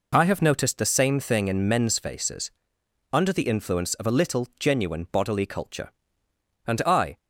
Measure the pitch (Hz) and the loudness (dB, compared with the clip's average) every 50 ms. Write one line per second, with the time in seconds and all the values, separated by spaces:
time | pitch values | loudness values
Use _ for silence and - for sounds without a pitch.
0 | _ _ - 139 165 180 202 - 165 156 139 - - - - - 107 - - - | _ _ 2 2 4 4 2 4 4 2 2 2 0 -4 -2 -2 -2 0 2 2
1 | 131 135 139 139 - - 120 107 101 98 95 95 98 101 113 120 120 113 - - | 2 2 2 -2 0 0 0 0 2 0 0 0 2 2 2 2 2 0 0 -2
2 | - 71 62 - - - - 50 - - _ _ _ _ _ _ _ _ _ _ | -4 -8 -8 -6 -8 -8 -6 -8 -10 -12 _ _ _ _ _ _ _ _ _ _
3 | _ _ - 147 185 190 180 - - 120 110 107 - - 92 87 90 - - - | _ _ 0 0 2 2 0 0 0 0 0 -2 -2 -2 -2 -2 -2 -4 -6 -4
4 | 104 113 117 131 180 - - 123 123 - _ _ - 147 139 127 101 85 80 80 | -2 0 2 2 0 0 -2 -4 -4 -6 _ _ 0 0 0 2 0 -2 -4 -6
5 | 85 - - 98 98 113 107 101 98 - - 90 - _ - - - - _ _ | -8 -2 -2 -2 0 0 0 -2 -2 -2 -4 -8 -8 _ -10 -12 -12 -12 _ _
6 | _ _ _ _ _ _ _ _ _ _ _ _ _ - 117 117 - 165 185 156 | _ _ _ _ _ _ _ _ _ _ _ _ _ -4 -2 0 2 2 2 2
7 | 95 71 71 _ _ | 2 -2 -6 _ _